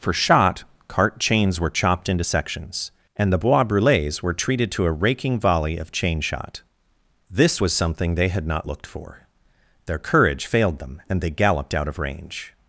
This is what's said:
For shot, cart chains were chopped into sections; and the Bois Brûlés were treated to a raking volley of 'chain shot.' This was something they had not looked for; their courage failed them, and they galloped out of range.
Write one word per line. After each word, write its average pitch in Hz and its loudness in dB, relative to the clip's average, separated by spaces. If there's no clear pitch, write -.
For 90 -2
shot, 104 4
cart - 0
chains 101 2
were 85 0
chopped 90 -2
into 87 0
sections; 82 -6
and 101 2
the 92 2
Bois 123 2
Brûlés 101 2
were 90 0
treated 120 -2
to 95 0
a 82 2
raking 117 0
volley 82 2
of 80 -10
'chain 82 -2
shot.' - -8
This 143 2
was 92 2
something 85 0
they 87 2
had 87 -2
not 78 -4
looked 73 -10
for; - -16
their 82 -4
courage 90 2
failed 98 0
them, 67 -12
and 92 0
they 82 -2
galloped 85 0
out 73 -2
of 73 -8
range. - -10